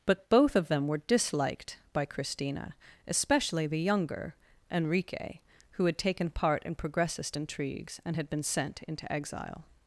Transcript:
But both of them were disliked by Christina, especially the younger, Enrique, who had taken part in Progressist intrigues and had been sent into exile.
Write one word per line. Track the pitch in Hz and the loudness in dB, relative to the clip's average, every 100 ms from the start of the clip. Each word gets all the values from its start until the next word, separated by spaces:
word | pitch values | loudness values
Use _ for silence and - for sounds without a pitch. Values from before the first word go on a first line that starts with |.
But | - 185 _ | 2 0 _
both | 233 285 | 6 8
of | 202 160 | 4 2
them | 147 143 | 0 0
were | 151 | -2
disliked | - 240 - 151 135 - - - _ | 2 2 4 0 -2 -4 -12 -14 _
by | 151 | -4
Christina, | 143 - 139 - 139 139 - - - - - | -4 -4 -6 -4 -4 -4 -8 -14 -20 -20 -4
especially | - - 285 - 165 156 | -2 4 2 4 -2 0
the | 156 | 0
younger, | 175 208 160 - - - _ _ _ | 2 2 0 -4 -10 -12 _ _ _
Enrique, | 175 156 180 - - - 165 _ - - | 0 2 0 0 -8 -8 -12 _ -20 -14
who | - | 0
had | 180 165 | 0 2
taken | 196 180 170 | -2 0 -4
part | - 165 147 | 0 2 2
in | - | -2
Progressist | 165 160 160 170 - 139 147 | -6 -2 0 0 -2 -6 -6
intrigues | 151 - 139 117 - - - | -6 -4 -4 -6 -10 -10 -4
and | |
had | 160 151 | -4 -2
been | 151 | -4
sent | 147 - 143 - | -2 -2 -2 -8
into | - 156 - | -10 -10 -4
exile. | 151 147 - - - - _ | -6 -4 -8 -8 -12 -16 _